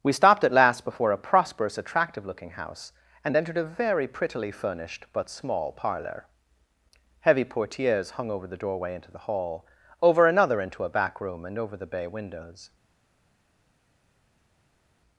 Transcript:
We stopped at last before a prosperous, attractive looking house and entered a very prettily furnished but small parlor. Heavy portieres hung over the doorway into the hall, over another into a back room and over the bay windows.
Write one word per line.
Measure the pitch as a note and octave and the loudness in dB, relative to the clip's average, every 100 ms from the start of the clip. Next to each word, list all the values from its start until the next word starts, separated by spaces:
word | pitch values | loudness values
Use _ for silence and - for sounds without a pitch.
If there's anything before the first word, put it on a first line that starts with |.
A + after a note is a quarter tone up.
We | C#3+ | 0
stopped | C3+ F#3+ G3+ | 6 8 8
at | B2+ | 6
last | B2+ B2+ A#2+ | 6 6 4
before | - - A2+ | -10 -2 0
a | G2+ | 0
prosperous, | - F#3+ - - G#2+ - | 4 2 2 -4 -4 -4
attractive | - E3 E3 - | -4 -2 -2 -6
looking | G2 F2+ F2 | -12 -12 -14
house | E2+ E2 - - _ _ _ | -12 -12 -12 -20 _ _ _
and | D3+ C#3 | 0 0
entered | E3 E3 | 0 -4
a | |
very | D#3+ E3 A#3 F3+ C3 | -6 -4 0 0 -2
prettily | - E3 B2 G#2 | -4 -6 -4 -6
furnished | - G#2 E2+ E2 - - | -4 -6 -4 -10 -12 -8
but | G#2+ F#2 | -6 -6
small | - C3+ F#2+ C#2+ | -8 -6 -4 -4
parlor. | - A2+ F2+ - - - _ _ _ _ _ _ _ _ _ | -4 -4 -4 -8 -12 -16 _ _ _ _ _ _ _ _ _
Heavy | E3 C3+ | 2 4
portieres | A#2+ - G#2 - C3 G#2 F2+ | 2 -4 -4 -2 0 0 -2
hung | - A#2 | -8 -6
over | G2+ F#2 | -6 -8
the | F2+ | -6
doorway | G2+ F#2+ F2+ | -6 -4 -6
into | F2+ - | -8 -14
the | - - | -12 -6
hall, | G2+ F2 E2 _ _ _ - | -4 -4 -8 _ _ _ 2
over | E3+ E3 E3 | 4 8 6
another | F#3 F3 A2 | 6 2 2
into | F#2+ - | -2 -4
a | F2+ | -2
back | G#2+ F#2+ - | -2 -2 -4
room | G2 F2 | -8 -8
and | F2 G#2 | -8 -8
over | A2 G2+ | -8 -10
the | F#2 | -10
bay | F#2 F2 | -8 -8
windows. | G#2+ G2+ E2+ E2 F2+ - _ _ _ _ _ _ _ _ _ _ _ _ _ _ _ _ _ _ _ _ _ _ _ _ | -8 -10 -12 -16 -20 -20 _ _ _ _ _ _ _ _ _ _ _ _ _ _ _ _ _ _ _ _ _ _ _ _